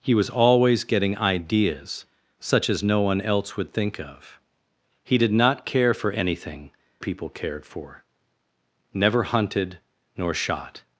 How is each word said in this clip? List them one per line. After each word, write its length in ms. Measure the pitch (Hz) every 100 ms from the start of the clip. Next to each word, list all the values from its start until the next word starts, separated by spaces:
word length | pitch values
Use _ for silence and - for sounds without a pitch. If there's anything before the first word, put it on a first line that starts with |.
He 120 | -
was 160 | 113 98
always 520 | 123 120 123 123 117
getting 340 | - 107 98 101
ideas 880 | 104 92 82 107 98 73 76 - - _ _ _
such 320 | - 120 -
as 100 | 95
no 200 | 104 104
one 200 | 101 98
else 340 | 104 104 -
would 160 | - 92
think 280 | - 104 -
of; 400 | 76 71 - - _ _ _ _ _ _
he 160 | - 127
did 120 | 117
not 320 | 110 123 139
care 300 | - 131 123
for 180 | 113 104
anything 600 | 107 92 85 82 73 73 _ _ _
people 320 | - 87 80
cared 360 | - 82 73 -
for; 380 | 85 73 69 _ _ _ _ _ _ _ _ _
never 300 | 98 101 120
hunted 560 | 95 117 104 101 92 90 _ _ _ -
nor 160 | 87
shot. 500 | 82 - 76 - - _